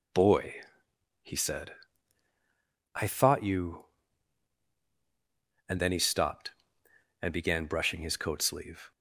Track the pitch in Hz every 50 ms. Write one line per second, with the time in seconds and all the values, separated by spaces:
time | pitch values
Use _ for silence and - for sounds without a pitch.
0 | _ _ _ 92 92 104 92 71 - - - - - - _ _ _ _ _ _
1 | _ _ _ _ _ - - - - - 73 71 76 - - - - _ _ _
2 | _ _ _ _ _ _ _ _ _ _ _ _ _ _ _ _ _ _ _ -
3 | 110 101 - - 135 131 143 - 107 98 95 92 87 85 82 78 - _ _ _
4 | _ _ _ _ _ _ _ _ _ _ _ _ _ _ _ _ _ _ _ _
5 | _ _ _ _ _ _ _ _ _ _ _ _ _ - 95 92 87 90 90 85
6 | - - - - 80 73 - - - - - _ _ _ _ _ _ _ _ _
7 | _ _ _ _ - 87 78 85 - 87 85 82 80 76 82 80 78 - - 78
8 | 78 82 - - - - 76 - - - - 80 85 87 85 - - - _ _